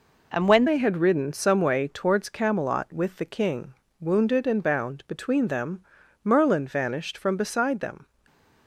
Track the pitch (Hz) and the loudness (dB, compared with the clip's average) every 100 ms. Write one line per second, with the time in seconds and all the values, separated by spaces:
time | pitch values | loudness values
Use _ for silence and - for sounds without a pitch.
0 | _ _ _ 175 190 220 254 302 240 175 | _ _ _ 0 6 6 6 2 0 2
1 | 175 165 135 - 202 196 160 131 139 - | 2 2 -2 -2 2 4 2 0 -2 -2
2 | 180 202 - - 220 208 135 123 - 160 | 0 0 -2 -4 -2 0 0 -2 -4 -4
3 | 185 - 160 - 202 127 - - _ _ | -4 -4 -10 -2 -2 -2 -10 -20 _ _
4 | 165 196 220 254 254 220 160 143 120 139 | 0 2 2 0 0 -2 0 -2 -4 -10
5 | - 160 - 277 214 131 127 185 _ _ | -12 -10 -2 0 0 -2 -4 -8 _ _
6 | _ _ 208 254 311 170 135 139 127 131 | _ _ 2 2 4 0 -2 -4 -2 -4
7 | - - 190 190 208 233 254 233 - - | -8 -6 -4 -2 -4 -2 -2 -2 -6 -10
8 | - _ _ _ _ _ | -20 _ _ _ _ _